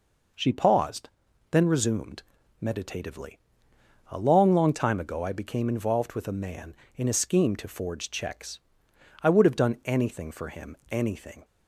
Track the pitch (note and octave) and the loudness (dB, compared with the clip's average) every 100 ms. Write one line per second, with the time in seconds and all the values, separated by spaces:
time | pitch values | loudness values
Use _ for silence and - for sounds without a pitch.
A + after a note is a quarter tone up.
0 | _ _ _ - C3 B2 F#3+ G3 D2+ - | _ _ _ -2 -2 4 4 4 0 -10
1 | - _ _ _ _ D#3 E3+ D#3 A2+ A2 | -18 _ _ _ _ 2 4 2 0 -2
2 | - - _ _ _ _ A2+ G#2 F2+ F2+ | -6 -16 _ _ _ _ -6 -6 -8 -10
3 | E2+ - C#2+ - _ _ _ _ _ _ | -10 -12 -14 -16 _ _ _ _ _ _
4 | _ F#2 A#2 F3 G3 F3+ D#3+ C#3 A#2 G2+ | _ -2 4 6 6 6 4 2 0 0
5 | E2 D#2+ F2+ F#2+ - A#2+ A#2 A#2+ A2 A2+ | -4 -6 -4 -6 -4 -2 -2 -2 0 0
6 | A#2+ A2+ G2+ G2 F#2+ F#2 E2 - _ - | -2 -6 -6 -6 -6 -10 -14 -18 _ -4
7 | B2 A#2+ - F3+ D3 G2 - - F2+ E2 | -2 -2 0 2 2 0 -8 -8 -6 -6
8 | - - - - - - _ _ _ _ | -8 -8 -8 -10 -16 -18 _ _ _ _
9 | - - D#3 F#3 F#3 B2+ A#2+ A#2 - B2+ | -20 -2 4 6 6 4 0 0 -2 0
10 | B2 - D#2 - D#2+ - D2+ - _ A#2 | 0 -2 -12 -10 -10 -10 -14 -16 _ -2
11 | A#2 F#2 - - _ _ | -2 -4 -12 -18 _ _